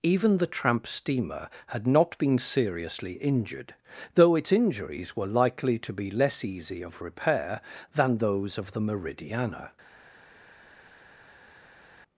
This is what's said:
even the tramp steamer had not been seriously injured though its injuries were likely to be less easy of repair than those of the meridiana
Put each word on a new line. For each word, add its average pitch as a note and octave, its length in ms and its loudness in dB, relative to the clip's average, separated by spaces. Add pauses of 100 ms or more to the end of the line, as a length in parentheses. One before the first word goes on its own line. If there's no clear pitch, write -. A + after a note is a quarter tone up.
even F#3+ 340 4
the F3 100 2
tramp A#2 400 0
steamer F#2+ 600 -4 (180)
had G#2+ 180 -6
not D3+ 320 4
been C3+ 220 2
seriously F2+ 720 -4
injured G2 640 -4 (400)
though E3+ 200 8
its D#3 160 0
injuries A2 640 0
were G2+ 120 -2
likely A#2+ 500 2
to A2+ 160 -8
be G2 160 -6
less C3 340 0
easy F2+ 380 -8
of F2 220 -12
repair F#2 580 -2 (340)
than C3 240 2
those G2+ 400 -2
of G2 140 -10
the A2 80 -6
meridiana G#2 920 -6 (2500)